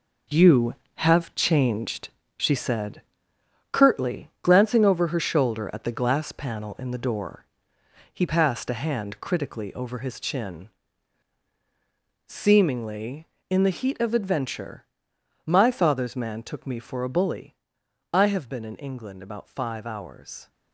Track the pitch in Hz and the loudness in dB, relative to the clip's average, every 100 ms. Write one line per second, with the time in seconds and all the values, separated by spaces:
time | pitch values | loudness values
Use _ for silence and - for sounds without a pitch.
0 | _ _ _ 147 180 131 117 - _ - | _ _ _ 6 8 8 4 -4 _ -2
1 | 160 170 170 - - 156 131 107 123 - | 2 2 2 -4 0 2 2 0 -4 -10
2 | - _ _ - - 143 - 117 104 - | -14 _ _ -6 -2 0 0 -4 -4 -10
3 | _ _ _ _ _ _ _ - 277 - | _ _ _ _ _ _ _ 4 4 4
4 | 127 113 147 _ - 185 214 233 208 170 | -4 -6 -12 _ 4 6 6 4 4 2
5 | 170 170 - 156 127 110 104 - 120 117 | 0 -2 0 0 0 -2 -6 -6 -6 -2
6 | 123 143 156 - 135 110 107 - 127 123 | 0 0 -2 -8 -6 -6 -6 -8 -6 -4
7 | 127 107 92 - _ _ _ _ _ _ | -2 -2 -4 -10 _ _ _ _ _ _
8 | - - 175 160 151 117 - 113 151 127 | -20 -4 0 2 2 0 -6 -4 -4 -4
9 | 104 - - 170 135 117 101 - 123 120 | -6 -10 -4 -4 -2 -6 -8 -6 -6 -6
10 | 127 - - 135 104 82 95 _ _ _ | -8 -8 -6 -4 -6 -8 -16 _ _ _
11 | _ _ _ _ _ _ _ _ _ _ | _ _ _ _ _ _ _ _ _ _
12 | _ _ _ - 208 208 170 123 113 107 | _ _ _ -2 4 6 4 0 -6 -6
13 | 110 147 - _ _ 185 190 185 262 277 | -8 -10 -14 _ _ 2 2 0 -4 -2
14 | 233 226 190 165 131 - 95 - _ _ | -2 -2 0 -2 -2 -6 -10 -14 _ _
15 | _ _ _ _ - 180 240 247 165 131 | _ _ _ _ 2 4 4 4 2 2
16 | 123 127 113 110 - 143 - 120 - 127 | -2 -4 -4 -6 -8 -10 -6 -8 -6 -6
17 | 127 143 190 107 - _ _ _ _ _ | -2 0 0 -4 -10 _ _ _ _ _
18 | _ 180 208 202 120 127 113 107 139 127 | _ 2 2 0 -4 -8 -8 -10 -10 -8
19 | 110 95 95 104 - - 117 110 113 107 | -10 -12 -12 -12 -10 -6 -4 -4 -8 -8
20 | 85 55 - - - _ _ | -10 -14 -18 -18 -20 _ _